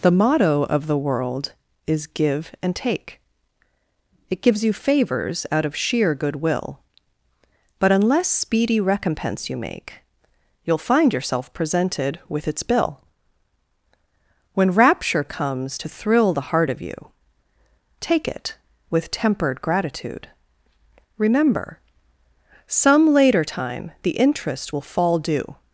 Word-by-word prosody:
The 180 - +6
motto 185 - +4
of 150 0 -1
the 150 -1 +1
world 130 -1 -3 0.3
is 155 0 -2
give 155 0 -2
and 180 -1 -1
take. 255 -3 -5 1.1
It - - -4
gives 225 -3 +3
you 220 -1 +2
favors 255 -8 -1
out 155 0 +1
of 150 0 -4
sheer 220 - +1
goodwill. 145 +3 -3 1.0
But 190 0 +4
unless 240 - +4
speedy 230 0 +1
recompense 190 -5 -2
you 65 - -6
make, - - -10 0.7
You'll 165 +6 -1
find 280 +1 +5
yourself 130 -6 -4
presented 165 -3 -2
with 150 +1 -5
its 155 0 -2
bill. 240 0 0 1.5
When 190 -1 +3
rapture 230 - +4
comes 135 -2 -5
to - - -7
thrill 215 +3 +2
the 140 -4 -5
heart 165 0 +2
of - - -4
you, - - -12 0.9
Take 330 -2 0
it 445 - -8 0.3
with 165 -1 -1
tempered 180 - -1
gratitude. 165 -2 -4 0.9
Remember, 250 +6 +1 0.9
Some 295 +2 +6
later 260 - +6
time 155 +4 -7
the 180 - -2
interest 155 - 0
will 145 - -3
fall 170 +3 0
due. 155 -3 -4
175 Hz, 125 wpm, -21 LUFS, 150-225 Hz, 1.5 s, The